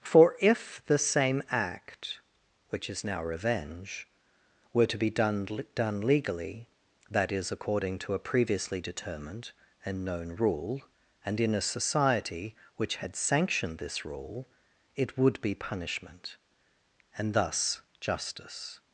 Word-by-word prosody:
For 165 Hz, +1 st, +10 dB
if 215 Hz, +4 st, +4 dB
the 150 Hz, -, +6 dB
same 140 Hz, -2 st, +4 dB
act, -, -, -3 dB, 0.5 s
which -, -, -5 dB
is -, -, -5 dB
now 80 Hz, -, -3 dB
revenge, 85 Hz, 0 st, -3 dB, 0.7 s
were 120 Hz, -1 st, +6 dB
to 115 Hz, -, -2 dB
be 110 Hz, 0 st, +2 dB
done 105 Hz, -3 st, +1 dB, 0.3 s
done 110 Hz, -4 st, 0 dB
legally, 115 Hz, -, +1 dB, 0.4 s
that -, -, +2 dB
is, 95 Hz, -2 st, -2 dB
according 95 Hz, -3 st, -2 dB
to 100 Hz, -, -4 dB
a 95 Hz, -, 0 dB
previously 105 Hz, -6 st, +1 dB
determined 85 Hz, +7 st, -8 dB, 0.3 s
and 95 Hz, -1 st, -4 dB
known 85 Hz, -2 st, -5 dB
rule, 120 Hz, +4 st, 0 dB, 0.4 s
and 105 Hz, +2 st, -2 dB
in 115 Hz, -1 st, +3 dB
a 105 Hz, -, +1 dB
society 110 Hz, -, +1 dB, 0.2 s
which -, -, -1 dB
had -, -, -8 dB
sanctioned 140 Hz, -, +2 dB
this -, -, -5 dB
rule, 125 Hz, +5 st, -9 dB, 0.5 s
it 135 Hz, 0 st, -2 dB
would 130 Hz, 0 st, +4 dB
be 105 Hz, -3 st, 0 dB
punishment, 90 Hz, -2 st, -7 dB, 0.8 s
and 105 Hz, 0 st, -2 dB
thus 95 Hz, -8 st, +2 dB, 0.2 s
justice. -, -, -5 dB
105 Hz, 130 wpm, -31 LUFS, 95-125 Hz, 0.8 s, For